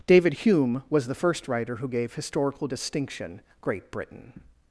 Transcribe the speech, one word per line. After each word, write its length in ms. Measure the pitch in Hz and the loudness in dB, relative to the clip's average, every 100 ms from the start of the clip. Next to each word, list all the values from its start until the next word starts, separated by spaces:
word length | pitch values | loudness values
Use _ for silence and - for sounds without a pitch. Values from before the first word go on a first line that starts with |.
| - | 8
David 260 | 180 170 | 6 6
Hume 520 | 143 226 175 127 123 - | 2 4 4 4 0 0
was 180 | 151 123 | 0 0
the 80 | |
first 320 | 131 175 160 - | -2 -2 -2 -4
writer 300 | 120 113 117 | -4 -4 -6
who 100 | 131 | -4
gave 260 | 120 120 | -4 -4
historical 540 | - - 160 139 - | -8 -6 -2 -2 -2
distinction 760 | 139 127 - 156 131 - 92 92 _ _ | -8 -6 -6 -6 -6 -8 -12 -14 _ _
Great 300 | 147 98 - | -6 -6 -8
Britain. 420 | 107 - - 110 - - _ _ | -12 -10 -14 -20 -20 -20 _ _